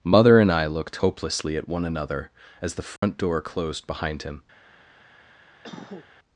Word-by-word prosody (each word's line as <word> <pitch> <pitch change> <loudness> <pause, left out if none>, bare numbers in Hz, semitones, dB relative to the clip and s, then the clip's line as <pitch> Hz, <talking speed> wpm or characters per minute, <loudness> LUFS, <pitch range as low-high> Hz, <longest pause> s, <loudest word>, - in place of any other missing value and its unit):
Mother 110 +6 +9
and 100 -3 +6
I 80 -2 +2
looked 80 +1 -6
hopelessly 80 0 -2
at - - -6
one 85 +2 -4
another 75 -3 -6 0.3
as - - -5
the - - -7
front 105 -1 -4
door 85 -4 -1
closed 80 -5 -7
behind 75 -2 -6
him. 70 -1 -12
80 Hz, 140 wpm, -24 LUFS, 75-95 Hz, 0.3 s, Mother